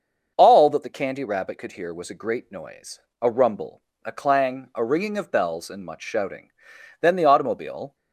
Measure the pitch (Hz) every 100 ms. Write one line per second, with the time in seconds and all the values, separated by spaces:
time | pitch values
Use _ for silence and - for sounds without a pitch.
0 | _ _ _ - 196 233 147 139 120 -
1 | 135 135 117 98 95 73 107 101 85 85
2 | 87 95 107 120 _ 92 71 50 - -
3 | _ _ 123 113 120 104 - - _ _
4 | 110 - 143 139 131 131 127 - 117 156
5 | 208 208 175 113 87 82 - 95 87 80
6 | - 110 98 80 _ _ _ - - _
7 | 160 185 151 147 135 92 73 67 135 _
8 | _